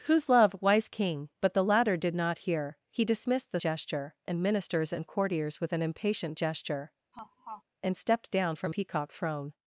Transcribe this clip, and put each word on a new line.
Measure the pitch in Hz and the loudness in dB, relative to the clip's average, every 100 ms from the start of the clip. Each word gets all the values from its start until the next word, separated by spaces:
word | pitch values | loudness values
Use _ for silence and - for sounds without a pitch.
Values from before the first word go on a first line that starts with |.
"Whose | - 320 - | 4 2 6
love, | 247 208 185 | 6 6 4
wise | 196 214 - | 4 4 2
king?" | - 190 147 147 _ | -2 -2 -2 -8 _
But | 190 | 0
the | 196 | 2
latter | 190 208 233 | 4 4 4
did | 175 175 | 2 0
not | 170 170 170 - | 0 -2 -2 -2
hear. | 160 143 - _ | -2 -2 -10 _
He | - | -2
dismissed | 220 220 - 254 - | 0 0 0 -2 -2
the | 175 | -2
gesture | 165 160 - 147 143 _ | -2 -4 -4 -6 -6 _
and | - 170 | -6 -2
ministers | 185 208 - 165 160 | 0 0 0 -2 -2
and | 170 160 | -4 -4
courtiers | - 196 165 151 - | -2 0 0 -2 -4
with | 165 | -4
an | 165 | -2
impatient | 160 - 208 214 160 156 | -2 -2 -2 -2 -4 -2
gesture, | 160 160 - 143 147 _ _ - 214 _ - 214 _ _ | -4 -4 -4 -6 -6 _ _ -18 -18 _ -16 -16 _ _
and | 185 185 | -4 -2
stepped | - 226 - | 0 -2 0
down | 190 180 156 | -2 -2 -2
from | 165 | -4
peacock | 160 190 156 147 | -4 -2 -4 -4
throne. | - 165 147 143 - _ | -6 -4 -4 -8 -14 _